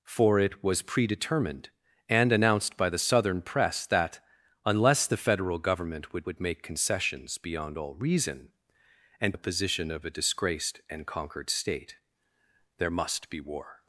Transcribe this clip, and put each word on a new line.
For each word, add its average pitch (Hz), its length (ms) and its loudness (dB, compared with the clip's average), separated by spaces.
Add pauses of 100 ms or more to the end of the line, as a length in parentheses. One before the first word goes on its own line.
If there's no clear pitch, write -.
For 104 360 4
it 98 240 0
was 95 180 2
predetermined 117 880 -2 (400)
and 117 220 6
announced 107 440 4
by 92 140 2
the 85 80 -2
Southern 101 440 2
press 92 440 -2
that, 85 340 0 (460)
unless 110 420 4
the 113 100 0
Federal 92 420 0
Government 82 540 -2
would 85 140 -6
would 90 140 -6
make 87 240 -4
concessions 92 760 -4
beyond 78 400 -6
all 73 180 -8
reason, 104 540 -2 (720)
and 98 180 0
the - 60 -10
position 90 540 -4
of 80 140 -8
a 80 60 -6
disgraced - 760 -2
and 78 180 -10
conquered 76 420 -8
state, - 480 -4 (800)
there 85 140 0
must - 380 -4
be 78 100 -8
war. 71 500 -12